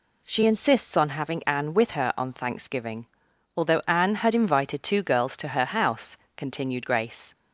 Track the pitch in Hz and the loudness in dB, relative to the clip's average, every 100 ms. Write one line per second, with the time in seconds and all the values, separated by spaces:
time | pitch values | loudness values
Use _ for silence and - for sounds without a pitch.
0 | _ _ - - 220 220 - 262 - 170 | _ _ -6 2 4 4 4 4 4 0
1 | 151 143 151 165 - 143 151 170 233 151 | 0 -2 -4 -2 0 0 0 2 2 0
2 | 123 - 131 - 123 113 - 131 117 110 | -2 0 -4 -4 -6 -4 -4 -4 -6 -10
3 | 117 _ _ _ _ - 160 165 - 170 | -12 _ _ _ _ -2 2 2 2 2
4 | 185 214 226 233 214 139 139 143 - 202 | 2 2 2 2 4 2 0 -6 0 0
5 | 180 123 127 - 147 143 127 214 165 113 | 2 0 0 -4 -4 -2 0 2 0 0
6 | - - _ - 139 - 131 127 120 120 | -8 -10 _ -10 -8 -4 -4 -4 0 -2
7 | 113 - - _ _ | -2 -10 -12 _ _